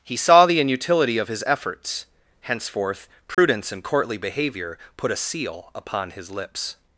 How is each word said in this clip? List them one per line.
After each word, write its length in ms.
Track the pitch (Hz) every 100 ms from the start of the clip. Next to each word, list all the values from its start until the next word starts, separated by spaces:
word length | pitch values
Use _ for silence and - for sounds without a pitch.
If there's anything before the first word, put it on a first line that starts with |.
He 140 | - 123
saw 280 | - 170
the 140 | 175 170
inutility 600 | 139 127 - 170 131 113
of 80 | 107
his 160 | 107
efforts; 600 | 107 139 92 - - - - _ _ _
henceforth, 680 | - 117 - 107 98 98 - - -
prudence 460 | - 175 110 -
and 100 | 98
courtly 340 | - 143 117 104
behavior 640 | 98 135 147 101 85 82 -
put 160 | - 120
a 60 | 101
seal 540 | - 165 110 82 -
upon 360 | - - 104 92
his 200 | 98 87
lips. 460 | 98 95 - - - _